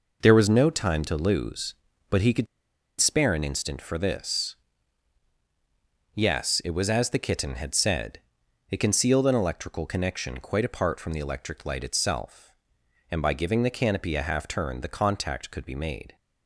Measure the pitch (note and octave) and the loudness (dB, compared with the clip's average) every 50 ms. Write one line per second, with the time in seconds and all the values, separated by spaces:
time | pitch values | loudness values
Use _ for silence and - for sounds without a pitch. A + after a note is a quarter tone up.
0 | _ _ _ _ - A2 A2 A2+ G#2+ G2+ G#2+ A#2+ C#3 D#3+ D#3+ - - F#2+ D#2+ D#2 | _ _ _ _ 8 8 10 10 8 6 6 6 6 4 2 0 0 2 2 2
1 | D#2 - E2 D2+ D#2+ G2+ G2+ C#2+ A#1 A1+ - - - - - _ _ _ _ _ | 0 -2 -2 0 2 2 0 0 -2 -6 -8 -8 -10 -10 -10 _ _ _ _ _
2 | _ _ - F#2+ G2 A#2+ A#2 - A#2 - _ _ _ _ _ _ _ _ _ - | _ _ 0 4 4 4 2 2 -2 -4 _ _ _ _ _ _ _ _ _ 0
3 | - - - - D3+ A#2+ E2+ D2+ D2+ C#2+ C#2 - - - C#2+ C2+ - - E2 E2 | 0 2 4 4 4 4 2 2 0 -2 -4 -4 -6 -6 -8 -8 -8 -8 -4 -2
4 | F#2+ F#2+ C#2 - - - - - - - - _ _ _ _ _ _ _ _ _ | -2 -2 -2 -4 -6 -4 -4 -4 -4 -6 -10 _ _ _ _ _ _ _ _ _
5 | _ _ _ _ _ _ _ _ _ _ _ _ _ _ _ _ _ _ _ _ | _ _ _ _ _ _ _ _ _ _ _ _ _ _ _ _ _ _ _ _
6 | _ _ _ G#2+ G#2+ G2 D2 A#1+ - - - - - F2 D#2+ F2 G2 G2 A2 A#2 | _ _ _ 0 2 2 2 0 -2 -2 -4 -2 -2 -2 -2 0 0 2 2 0
7 | B2 - - - - - F#2 - - C#2+ B1+ B1+ D2 C#2+ - - - G#2+ F2+ C2 | 0 0 -2 -4 -2 -2 -4 -2 -4 -6 -6 -6 -6 -2 -2 0 2 2 0 0
8 | G#1+ G#1+ - - _ _ _ _ _ _ _ _ _ _ G2+ F#2+ - G#2 G2+ - | -2 -8 -12 -18 _ _ _ _ _ _ _ _ _ _ -4 0 0 2 2 2
9 | - B2 B2+ C3+ C3+ C3+ B2+ A#2 F#2+ E2+ E2 - - - - E2+ D#2+ - - F#2 | 4 4 4 4 4 4 2 2 2 0 -2 -4 -10 -10 -6 -8 -6 -4 -2 -2
10 | F2+ F#2 - - - C2+ B1+ C2 - - - G2+ A2+ B2 - - F#2+ E2+ - - | -2 -2 -4 -6 -8 -8 -8 -10 -8 -2 -2 0 0 -2 -2 -2 -2 -2 -2 -4
11 | - E2+ D#2+ D#2 D2 C#2 C#2 C2 - - D#2 - - D#2 C2+ C2 C#2 C2 - - | -6 -6 -4 -4 -4 -4 -6 -8 -8 -12 -12 -8 -6 -6 -6 -6 -6 -4 -2 -2
12 | - G2+ D#2+ A#1+ G1+ - - - - _ _ _ _ _ _ _ _ _ _ _ | 0 0 -2 -4 -6 -12 -18 -20 -20 _ _ _ _ _ _ _ _ _ _ _
13 | _ _ F2 D#2+ D2 D2 D2 D2 E2+ E2+ A2 A#2 A#2+ B2+ - - B2+ A2 G2 F#2+ | _ _ -4 0 0 0 0 0 0 0 2 2 2 0 0 0 0 0 0 0
14 | - F2 D2+ C#2+ C#2+ D#2 D#2 D2+ - - - G2+ E2 C2+ B1+ B1+ - - - - | -2 -2 -2 -2 -2 -2 -4 -4 -4 -4 -4 -4 -4 -4 -4 -6 -8 -10 -4 0
15 | G#2 G2+ G2+ - - D2+ C2+ - - - - - C2+ - C2 C2+ D#2 D#2+ C2+ - | 0 0 0 -2 -4 -6 -6 -8 -10 -10 -10 -10 -10 -8 -8 -6 -4 -6 -6 -8
16 | - - - _ _ _ _ _ _ | -12 -16 -20 _ _ _ _ _ _